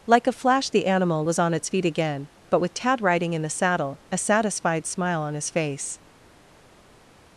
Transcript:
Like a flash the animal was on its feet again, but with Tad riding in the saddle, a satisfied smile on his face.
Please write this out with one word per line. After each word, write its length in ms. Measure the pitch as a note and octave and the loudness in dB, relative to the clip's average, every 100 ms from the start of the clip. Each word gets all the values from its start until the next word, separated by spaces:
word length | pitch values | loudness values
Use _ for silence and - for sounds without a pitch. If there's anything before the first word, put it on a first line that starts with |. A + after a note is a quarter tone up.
| - | 4
Like 180 | A#3+ | 4
a 60 | B3+ | 4
flash 400 | A#3 C4 C4 C4+ | 0 2 2 2
the 160 | G#3+ F#3 | 0 2
animal 400 | F#3+ F3+ D#3 D#3 | 2 2 2 0
was 120 | E3+ | 2
on 140 | E3+ | 2
its 160 | D#3+ - | 0 -2
feet 200 | F#3+ F3 | -2 0
again, 420 | D#3+ D#3+ C#3+ C#3+ - - | 0 -4 -4 -10 -18 -2
but 120 | - | 0
with 140 | F3 | 0
Tad 260 | - B3 C4 | -2 -2 0
riding 320 | G3+ F3 E3+ | 2 0 0
in 80 | E3 | -2
the 80 | D#3 | -4
saddle, 540 | - F#3 F3 C#3 - - | -2 0 0 -4 -8 -8
a 80 | F#3 | -6
satisfied 680 | - G#3+ G#3+ - F3+ E3 | 0 2 0 -2 -2 -2
smile 360 | - - F3+ E3 | -4 -4 -2 -2
on 120 | D3+ | -4
his 160 | D3+ - | -6 -4
face. 500 | E3+ D3+ C#3+ - - - - - - - - - - - - - - - | -4 -4 -6 -10 -12 -18 -20 -20 -20 -20 -20 -20 -20 -20 -20 -20 -20 -20